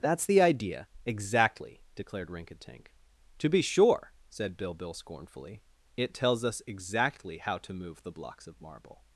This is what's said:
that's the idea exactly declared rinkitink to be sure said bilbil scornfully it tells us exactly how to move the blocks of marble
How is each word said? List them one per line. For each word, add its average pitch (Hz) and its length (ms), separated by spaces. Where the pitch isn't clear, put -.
that's 160 240
the 196 160
idea 110 460
exactly 110 760
declared 95 340
rinkitink 85 580
to 151 120
be 175 120
sure - 520
said 95 280
bilbil 87 380
scornfully 78 680
it 123 180
tells 123 300
us 117 220
exactly 98 720
how 92 220
to - 140
move 90 280
the 90 100
blocks 78 360
of 76 120
marble - 440